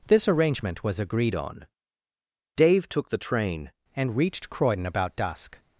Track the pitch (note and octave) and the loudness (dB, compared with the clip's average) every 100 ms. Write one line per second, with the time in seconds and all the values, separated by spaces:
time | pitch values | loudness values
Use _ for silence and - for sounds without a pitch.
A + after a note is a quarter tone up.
0 | - G#3+ G#3+ D#3+ D#3+ C3+ G2+ E2 G#2+ F#2+ | 4 4 4 2 2 0 -4 -4 -4 -2
1 | G2+ A2+ A#2 F2 C#2+ - - _ _ _ | -2 0 0 -2 -6 -12 -20 _ _ _
2 | _ _ _ _ _ - D#3+ F#3+ - D3+ | _ _ _ _ _ 4 6 6 2 -4
3 | - G#2+ - A#2+ G#2 E2 D2+ _ _ - | -2 -6 -2 0 0 -4 -8 _ _ -4
4 | C3 A2+ F3 - - - C3+ G2 F2+ G2 | -2 0 0 -2 -10 -2 0 0 -2 -2
5 | F#2 - F#2+ D#2 - - _ | -4 -2 -4 -6 -12 -16 _